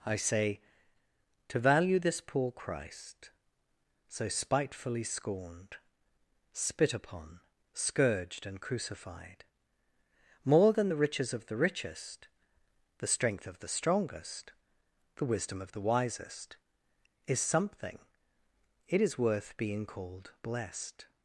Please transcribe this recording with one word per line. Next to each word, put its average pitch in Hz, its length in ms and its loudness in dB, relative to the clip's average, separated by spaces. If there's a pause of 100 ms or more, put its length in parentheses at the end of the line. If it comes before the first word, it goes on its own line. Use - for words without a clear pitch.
I 110 100 0
say, 104 440 2 (880)
to 123 100 -2
value 160 400 6
this 175 220 0
poor 127 300 -2
Christ, - 800 -12 (760)
so 113 200 -6
spitefully 127 760 -2
scorned, 92 720 -8 (760)
spit - 420 0
upon, 85 460 -12 (340)
scourged, 104 720 0
and 95 160 -10
crucified, 92 840 -8 (1000)
more 170 280 10
than 208 160 4
the 180 100 2
riches 147 380 0
of 113 140 -8
the 107 100 -4
richest, - 680 -4 (720)
the - 80 -6
strength - 400 0
of 87 120 -14
the - 80 -12
strongest, - 840 -2 (640)
the 151 100 0
wisdom 101 360 -2
of 95 100 -12
the 104 100 -8
wisest, 117 760 -2 (680)
is 131 160 0
something. - 560 -2 (880)
It 180 140 2
is 196 160 0
worth 110 400 0
being 107 300 -2
called 92 560 -12
blessed. - 640 -8 (180)